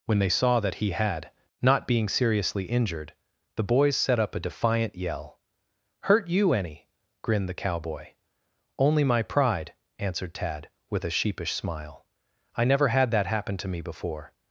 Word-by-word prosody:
When 110 -2 +2
they 100 -1 +2
saw 125 +5 +4
that 100 -5 -2
he 105 -2 -1
had 90 -3 -2 0.3
not 135 +2 +4
being 115 -4 +2
seriously 105 -4 +1
injured 95 - -2 0.4
the 110 - -1
boys 135 +6 +4
set 125 -3 +3
up 110 - 0
a - - -3
defiant 115 +5 -1
yell. 90 0 -6 0.6
"Hurt 200 -1 +4
you 185 +1 +3
any?" 85 -7 -4 0.3
grinned 105 -4 0
the - - -4
cowboy. 85 -4 -5 0.7
"Only 150 +2 +4
my 120 -4 +3
pride," 115 - 0 0.3
answered 90 -3 -4
Tad, 75 -4 -6 0.2
with - - -3
a - - -2
sheepish - - -1
smile. 75 -1 -6 0.5
"I 120 - +2
never 140 +3 +4
had 130 -1 +3
that 105 -4 +2
happen 105 -2 -2
to 95 - -6
me 90 -2 -4
before." 80 -3 -8
105 Hz, 165 wpm, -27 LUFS, 90-125 Hz, 0.7 s, saw